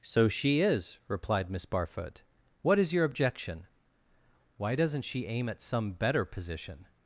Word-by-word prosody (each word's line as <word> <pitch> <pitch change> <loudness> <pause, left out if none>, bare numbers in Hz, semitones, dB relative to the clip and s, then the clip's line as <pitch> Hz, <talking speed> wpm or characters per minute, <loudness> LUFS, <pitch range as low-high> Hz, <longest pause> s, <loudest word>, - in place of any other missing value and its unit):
"So 115 0 +4
she 140 +8 +3
is," 190 - +2
replied 95 -4 -1
Miss 95 -1 -5
Barfoot. 90 -3 -5 0.4
"What 195 +5 +5
is 180 -4 +3
your 170 -2 +5
objection?" 125 - -2 0.9
"Why 105 +5 -1
doesn't 150 -4 +1
she 125 -1 -3
aim 115 +1 -3
at 110 - -8
some 110 -5 -2
better 90 - +1
position?" 85 -3 -10
115 Hz, 155 wpm, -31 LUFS, 95-145 Hz, 0.9 s, What